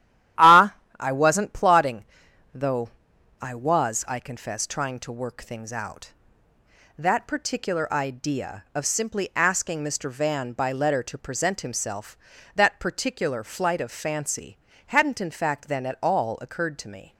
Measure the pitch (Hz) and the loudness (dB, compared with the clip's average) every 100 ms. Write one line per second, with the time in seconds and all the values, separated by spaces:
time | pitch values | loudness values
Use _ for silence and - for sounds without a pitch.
0 | _ _ _ - 165 175 202 - _ - | _ _ _ 8 12 12 8 0 _ -6
1 | 135 135 156 160 208 - 196 170 143 110 | -4 4 4 4 -4 2 6 6 4 -6
2 | - - - _ _ 131 139 123 117 _ | -18 -20 -20 _ _ -6 -2 -2 -4 _
3 | _ _ _ _ 131 123 139 170 123 113 | _ _ _ _ -12 -6 0 2 2 -2
4 | - 123 - 120 - 107 - - 135 127 | -6 -8 -8 -10 -8 -6 -6 -4 -6 -6
5 | - 120 123 - - 117 110 117 104 - | -12 -8 -8 -8 -14 -12 -8 -8 -10 -12
6 | - _ _ _ _ _ _ _ _ - | -20 _ _ _ _ _ _ _ _ -4
7 | 170 226 - 294 - 247 - 170 156 147 | 0 0 -2 -6 -4 -6 -2 -2 -2 -2
8 | 139 123 147 135 90 - _ 147 139 - | -4 -6 -4 -4 -6 -12 _ -6 -2 -2
9 | 226 202 185 - 175 185 - 160 147 - | -4 -4 -2 2 2 2 -4 -6 -4 -6
10 | 143 123 151 143 123 120 131 131 147 139 | -8 -2 -2 -2 -6 -4 -4 0 0 0
11 | - 135 - 127 175 190 131 117 113 101 | -2 -12 -10 -2 -2 -2 -8 -6 -6 -8
12 | - - - - - - 202 - 185 - | -12 -20 -20 -20 -8 2 2 2 -6 -2
13 | 180 - 165 120 110 - 180 170 120 - | -6 -2 -2 -2 -8 -2 -2 0 -6 -6
14 | 160 151 143 - - - _ - _ 269 | -4 -4 -4 -8 -10 -20 _ -20 _ 2
15 | 302 240 175 - 160 143 - 139 127 127 | 2 -2 -8 -2 -2 -2 -4 -4 -4 -2
16 | 156 185 113 107 - - 165 143 110 98 | 0 0 -2 -6 -10 -6 -6 -6 -14 -16
17 | 95 | -18